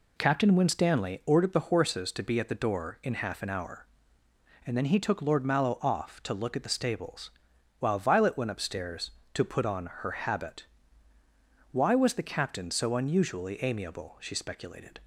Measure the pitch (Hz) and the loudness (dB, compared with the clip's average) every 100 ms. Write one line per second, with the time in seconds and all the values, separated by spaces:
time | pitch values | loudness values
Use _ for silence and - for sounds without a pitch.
0 | _ _ 143 151 208 185 180 - 170 147 | _ _ 0 4 6 6 4 2 2 2
1 | 92 95 - 156 180 170 - 170 156 95 | 0 -6 4 4 4 0 2 2 2 0
2 | 90 - 104 117 110 113 117 95 80 - | -6 -6 -2 -2 -2 -2 -2 -2 -6 -8
3 | 135 113 101 - 98 98 82 76 - _ | -8 -4 -6 -6 -6 -4 -6 -12 -18 _
4 | _ _ _ _ _ - - 120 135 202 | _ _ _ _ _ -14 -4 -2 2 2
5 | 196 202 147 151 131 139 131 120 139 92 | 2 0 2 2 2 2 2 2 0 0
6 | - - - 101 117 131 - - 127 107 | -4 -12 -6 -4 -2 -4 -6 -4 -2 -4
7 | - - - _ _ _ _ _ 113 101 | -8 -12 -18 _ _ _ _ _ 0 2
8 | 123 196 208 - 113 98 - 95 87 85 | 4 4 4 0 -4 -4 -6 -4 -6 -8
9 | - - _ - 127 - 113 95 87 - | -10 -12 _ -2 0 0 -2 -4 -8 -8
10 | 95 - - 101 82 - - _ _ - | -8 -6 -4 -4 -6 -12 -20 _ _ -20
11 | _ _ _ _ _ _ _ 127 156 254 | _ _ _ _ _ _ _ 0 4 6
12 | 254 - - - 139 - 90 - 117 120 | 4 2 -4 -2 -2 -4 -6 -2 0 0
13 | 135 180 175 90 92 101 131 110 87 - | 2 2 2 -2 -6 -4 -2 -2 -6 -8
14 | 80 - - - - 87 90 85 - - | -14 -14 -8 -8 -8 -10 -12 -14 -18 -20